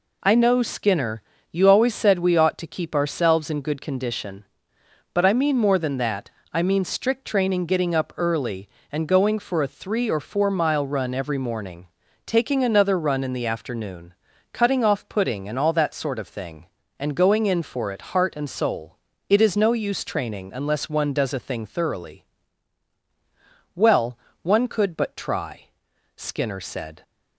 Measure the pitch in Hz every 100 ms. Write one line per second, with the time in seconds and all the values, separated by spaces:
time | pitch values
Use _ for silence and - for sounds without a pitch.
0 | _ _ 190 233 233 247 233 - 202 175
1 | 117 110 _ _ _ 165 190 202 240 -
2 | 208 180 175 170 156 - 156 - 165 147
3 | 143 - 170 160 151 147 139 143 - 131
4 | 123 - 101 98 - _ _ _ _ _
5 | _ 180 185 240 285 262 208 190 156 131
6 | 117 101 - _ _ 170 180 196 185 -
7 | 247 262 - 202 190 185 165 180 175 165
8 | 156 - 175 160 123 95 101 _ _ 151
9 | 156 185 208 214 - 170 139 _ 185 226
10 | 240 156 - 202 202 190 165 151 139 139
11 | 127 127 139 139 127 113 101 87 90 _
12 | _ _ - 226 233 269 254 208 196 185
13 | 151 135 131 127 117 113 - 117 104 87
14 | 85 _ _ _ _ - 240 262 220 202
15 | _ 214 160 104 98 120 151 160 151 -
16 | 151 113 98 - 87 78 85 _ _ _
17 | 147 143 185 220 214 180 160 127 107 98
18 | - 185 185 151 147 - 143 92 80 _
19 | _ _ _ 196 214 202 214 240 202 196
20 | - 160 120 104 95 123 143 151 - 151
21 | 147 135 135 131 - 120 110 - 165 98
22 | 82 80 _ _ _ _ _ _ _ _
23 | _ _ _ _ _ _ _ 170 220 156
24 | 117 123 _ _ 165 214 240 - 196 160
25 | 143 - - 101 80 76 _ _ _ _
26 | _ - - - 117 98 - 92 80 80
27 | _ _ _